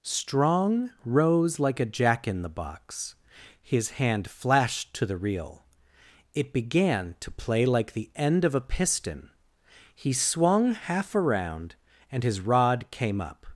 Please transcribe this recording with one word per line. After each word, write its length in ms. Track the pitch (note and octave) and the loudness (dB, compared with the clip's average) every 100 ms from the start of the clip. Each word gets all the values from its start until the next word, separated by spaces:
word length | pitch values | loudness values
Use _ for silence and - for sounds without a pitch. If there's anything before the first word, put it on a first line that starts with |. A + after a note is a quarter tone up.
Strong 840 | - - - C3+ D3 F3 G3 A#3 B3 _ | -6 -8 -2 2 2 2 2 0 -2 _
rose 540 | A#2+ C3 D#3+ E3+ E3+ D3 | 0 4 4 4 2 0
like 200 | C#3 C3 | -2 0
a 60 | |
jack 420 | A#2 - A#2+ A#2+ - | -4 2 2 2 -2
in 140 | F#2+ | -4
the 80 | E2+ | -6
box. 640 | D#2+ D2+ D2+ - - - - _ - - _ | -8 -10 -12 -14 -12 -12 -14 _ -20 -20 _
His 300 | - B2 A2 | -2 -2 -2
hand 380 | - B2+ G#2+ F#2 | -2 0 0 -4
flashed 640 | - B2 C3+ A#2+ - - | -6 2 4 4 -4 -10
to 100 | - | -6
the 120 | G2+ F#2 | -4 -2
reel. 480 | G#2 F#2 D2 - _ _ _ _ - - _ | -2 -2 -6 -16 _ _ _ _ -20 -20 _
It 200 | D3+ C3 | -6 -2
began 640 | C3 A#2 E3 F#3+ G#2+ F2 - | -4 0 2 2 0 -4 -10
to 100 | - | -14
play 360 | - - A2+ | -10 0 2
like 280 | B2 B2 A2 | 4 2 0
the 160 | A2+ G#2+ | -6 -10
end 280 | - D3 F3 | -2 2 4
of 120 | E3+ | 2
a 60 | C3+ | 0
piston. 680 | B2+ - F#3 - - C#2+ - _ _ _ _ - - | -2 0 0 0 -4 -10 -14 _ _ _ _ -20 -20
He 200 | _ C#3 | _ -4
swung 600 | B2+ - E3 E3+ G3+ B3 | 0 -2 2 4 4 2
half 400 | A3 - F3+ G3 | -2 -4 -4 -2
around 600 | G#3 E3 G2+ F2 D#2+ E2 - _ _ _ | 0 2 0 -2 -6 -10 -14 _ _ _
and 120 | B2+ | -2
his 180 | A#2+ G2 | -2 -2
rod 440 | G2 B2 B2 B2+ - | 2 4 4 2 -6
came 320 | - A2+ G2 | -4 -2 -2
up. 240 | E2 - - | -6 -12 -18